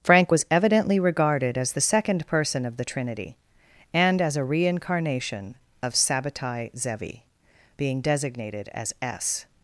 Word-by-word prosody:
Frank 175 -1 +7
was 165 -3 +4
evidently 200 +2 +4
regarded 150 -8 +1
as 130 0 -1
the 140 - -3
second 200 -2 +2
person 150 -5 0
of 120 0 -8
the 125 - -5
Trinity 120 -4 -7 0.6
and 185 +2 +4
as 155 -4 0
a 140 - -1
reincarnation 150 - -2 0.3
of 125 -2 -5
Sabbatai 125 -4 0
Zevi, 125 -4 -6 0.5
being 135 -2 -2
designated 120 -8 -3
as - - -5
S. - - -3
145 Hz, 135 wpm, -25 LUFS, 125-175 Hz, 0.6 s, Frank